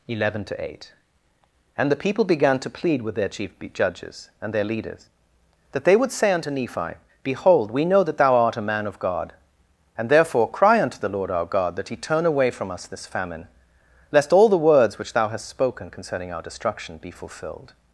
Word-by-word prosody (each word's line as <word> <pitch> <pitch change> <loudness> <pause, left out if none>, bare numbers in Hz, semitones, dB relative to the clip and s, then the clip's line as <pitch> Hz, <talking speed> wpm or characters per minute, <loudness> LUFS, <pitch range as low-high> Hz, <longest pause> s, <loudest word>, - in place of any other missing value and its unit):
Eleven 105 -2 -3
to - - -10
eight - - -12 0.8
And 145 - 0
the - - -1
people 210 +4 +1
began 150 -9 +3
to - - -8
plead 150 -8 -2
with 110 0 -7
their - - -1
chief - - -9 0.2
judges - - -5
and 110 +1 -8
their 105 -2 0
leaders, 110 +1 -8 0.6
that - - -5
they 180 +3 +7
would 265 +2 0
say 225 -6 +2
unto 165 -5 -2
Nephi: 130 -5 -6 0.3
Behold, 135 - +3
we 135 +6 -1
know 195 +3 +5
that 155 -3 -5
thou 135 -3 +5
art 115 -2 +3
a 110 -2 -5
man 105 0 -2
of 100 - -9
God, - - -5 0.6
and 115 +1 -4
therefore 160 +2 +4
cry 210 +2 +5
unto 125 - -3
the - - -4
Lord 95 -1 -5
our 85 - -2
God 85 0 -2
that - - -8
he 115 - -8
turn 155 +6 -1
away 140 -7 +2
from 95 - -8
us 90 - -11
this - - -13
famine, - - -8 0.6
lest 145 0 +3
all 200 +6 +9
the 195 - +4
words 150 -10 +5
which 105 - -9
thou 110 - +1
hast 110 0 -9
spoken 130 -2 -4
concerning 90 0 -10
our 80 -1 -8
destruction 80 - -7
be 90 +2 -15
fulfilled. - - -15
130 Hz, 205 wpm, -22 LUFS, 105-165 Hz, 0.8 s, all